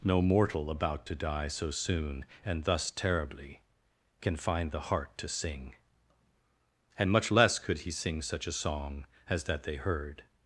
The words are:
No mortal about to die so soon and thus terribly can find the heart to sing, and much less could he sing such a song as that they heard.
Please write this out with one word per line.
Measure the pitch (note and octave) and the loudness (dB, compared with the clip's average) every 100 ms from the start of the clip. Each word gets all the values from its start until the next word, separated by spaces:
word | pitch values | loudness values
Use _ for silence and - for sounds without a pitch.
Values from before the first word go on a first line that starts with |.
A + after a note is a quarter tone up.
No | G2+ F#2 | 4 6
mortal | F#2 G2 G2+ D#2+ D2+ | 6 6 6 2 -2
about | D#2 E2 D2 - | 0 0 -2 -6
to | |
die | D#2 D#2+ D2+ D2 | -4 -2 -2 -2
so | - D#2+ | -4 -4
soon | - - E2+ D2+ C2+ - - | -4 -2 -2 -2 -6 -10 -10
and | G#2+ E2 | -4 -2
thus | F2 E2+ - | 2 2 0
terribly | - F#2+ F2 C#2+ - C#2 C#2 _ _ _ _ _ _ | -2 2 2 0 -8 -14 -16 _ _ _ _ _ _
can | G2+ D#2+ | -4 -2
find | - E2+ E2 | 0 0 -2
the | D2+ | -4
heart | - F2+ C#2+ - | -2 -2 -2 -10
to | - | -8
sing, | - E2 C#2 C2 - _ _ _ _ _ _ _ _ _ _ _ - | -4 -6 -6 -12 -16 _ _ _ _ _ _ _ _ _ _ _ -2
and | F#2+ | 4
much | G#2+ - | 4 6
less | G#2+ A2 - | 6 6 4
could | - E2+ | -2 -4
he | F2+ | -4
sing | E2 F2+ D#2+ | -4 -4 -4
such | - D#2+ - | -4 -6 -4
a | |
song | - F2+ D2 C#2+ C#2+ C#2+ _ - | -4 -2 -2 -6 -10 -12 _ -4
as | F2 | -2
that | - D#2+ | -2 -4
they | D#2+ D2 | -4 -4
heard. | G2 D#2+ D2 D2 - _ | -2 -2 -4 -12 -20 _